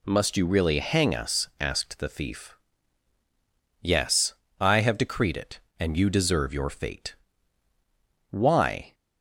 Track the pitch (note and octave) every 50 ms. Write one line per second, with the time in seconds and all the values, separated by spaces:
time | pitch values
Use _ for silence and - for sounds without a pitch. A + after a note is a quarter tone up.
0 | _ G2+ G2+ G#2 G#2 - - G2+ F2+ E2+ G2 G2 F2+ E2 D2+ C#2+ - - - D#3+
1 | D#3 A2+ C#2+ A1+ A1 - - - - - _ _ D2 C#2 C2+ - - _ - -
2 | - D2 - - D2+ B1 - - - - - _ _ _ _ _ _ _ _ _
3 | _ _ _ _ _ _ _ _ _ _ _ _ _ _ _ _ - F2 F2 D2+
4 | B1+ - - - - - - _ _ _ _ _ G2 F#2+ G#2 A2 G#2+ A#2+ G#2+ G#2
5 | C3 - - - B2 F2 D2+ - - _ - - _ _ _ _ E2+ D#2+ D#2 E2
6 | G2 G2+ F2+ G2+ F#2 F2 F#2 D#2 C#2 C2 C2+ C#2+ C2+ C#2+ - - - G#1+ G1+ -
7 | _ - - _ _ _ _ _ _ _ _ _ _ _ _ _ _ _ _ _
8 | _ _ _ _ _ _ - G2 A2 C#3+ E3+ D3 F2+ B1 G1+ - - - _ _
9 | _ _ _ _